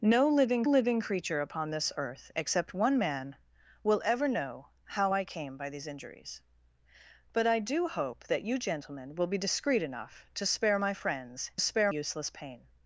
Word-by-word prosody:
No 240 +7 +7
living 255 -5 +4
living 245 -5 +4
creature 180 -8 -2
upon 155 +2 -4
this 155 0 0
earth 135 -2 -6
except 170 +3 0
one 245 +7 +3
man 140 - -2 0.5
will 215 -1 +3
ever 245 +6 +2
know 250 - -3 0.2
how 195 -1 +1
I 195 0 +2
came 155 -8 -9
by 140 +1 -6
these 145 +1 -10
injuries. 140 - -11 0.9
But 230 0 +2
I 230 -1 +4
do 295 +11 0
hope 330 - -5
that - - 0
you 250 +4 -1
gentlemen 145 - -6
will 175 0 +1
be 200 +3 -1
discreet 200 - +2
enough 130 -6 -8
to 200 - -4
spare 205 +1 +4
my 200 0 +1
friends 130 -8 -4
spare 210 -3 +4
useless 150 -2 -3
pain. 130 - -14
195 Hz, 175 wpm, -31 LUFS, 145-230 Hz, 0.9 s, No